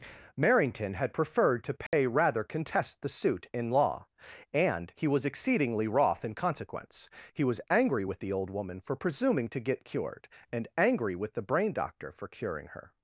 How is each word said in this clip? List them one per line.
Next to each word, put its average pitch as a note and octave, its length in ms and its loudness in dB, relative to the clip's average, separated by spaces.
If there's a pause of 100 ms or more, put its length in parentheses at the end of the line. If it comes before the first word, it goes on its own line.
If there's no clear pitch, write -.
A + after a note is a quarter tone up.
(340)
Merrington C3+ 600 2
had A#2+ 180 -2
preferred D#3 500 2
to - 120 -4
pay C#3 320 2
rather B2 360 2
contest - 600 -4
the C#3+ 60 -2
suit - 440 0
in A#2+ 160 -2
law, A#2+ 380 2 (440)
and A#2 440 0
he D#3 120 -2
was C#3 200 2
exceedingly B2+ 600 0
wroth A2 380 2
in A2+ 80 -4
consequence. - 760 -6 (280)
He D3+ 80 0
was B2 260 2
angry E3+ 360 4
with F#2+ 160 -4
the F#2+ 120 -4
old F#2+ 180 -2
woman F#2+ 300 -6
for C3 160 -4
presuming E3 540 0
to C3+ 100 -4
get B2+ 240 -2
cured, D#2 460 -6 (240)
and A#2 140 -4 (100)
angry E3 380 2
with G2+ 180 -4
the A2+ 80 -4
brain D#3 320 0
doctor C#2+ 380 -4
for - 180 -12
curing D#2 380 -6
her. - 260 -16 (100)